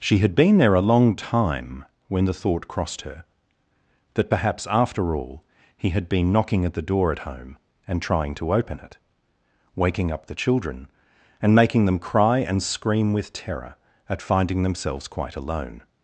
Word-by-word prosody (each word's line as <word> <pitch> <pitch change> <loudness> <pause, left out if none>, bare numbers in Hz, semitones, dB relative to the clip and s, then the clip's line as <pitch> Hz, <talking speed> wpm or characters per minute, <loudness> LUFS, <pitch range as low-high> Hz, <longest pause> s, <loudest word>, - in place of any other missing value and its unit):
She 105 - +3
had 105 +2 +2
been 190 +9 +7
there 110 - +6
a 90 - +5
long 115 +2 +5
time 70 - -3 0.2
when 95 -1 0
the 95 - 0
thought 85 -2 -3
crossed - - -6
her, - - -14 0.9
that - - -1
perhaps - - -1
after 105 -6 +1
all 65 -4 -8 0.3
he - - -2
had 85 - -3
been 90 -1 +1
knocking 110 -3 +2
at 90 - -2
the 80 0 -7
door 95 -4 +2
at - - -8
home, 65 +3 -14 0.3
and 85 - -3
trying 80 -3 -2
to 85 +4 -2
open 115 +1 -1
it; - - -21 0.8
waking 90 -1 0
up 80 0 -8
the - - -9
children, 70 - -2 0.5
and 105 0 +5
making 115 -1 +6
them 90 -2 +2
cry 110 +7 +3
and 95 -7 -1
scream 105 +3 0
with 105 -2 -3
terror 60 -1 -9 0.3
at - - -5
finding 95 0 0
themselves 90 -7 -4
quite - - -8
alone. 75 -3 -8
95 Hz, 175 wpm, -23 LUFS, 80-110 Hz, 0.9 s, been